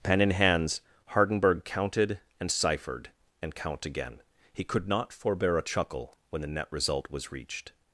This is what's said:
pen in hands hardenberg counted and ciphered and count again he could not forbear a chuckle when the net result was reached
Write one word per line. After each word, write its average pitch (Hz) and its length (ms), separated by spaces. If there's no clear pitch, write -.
pen 95 180
in 101 100
hands 90 500
hardenberg 98 520
counted 101 560
and 90 120
ciphered 67 580
and 78 120
count - 320
again 67 360
he 95 100
could 95 240
not 101 260
forbear 92 460
a 80 40
chuckle - 560
when 78 120
the 73 60
net 76 220
result 73 400
was - 220
reached - 400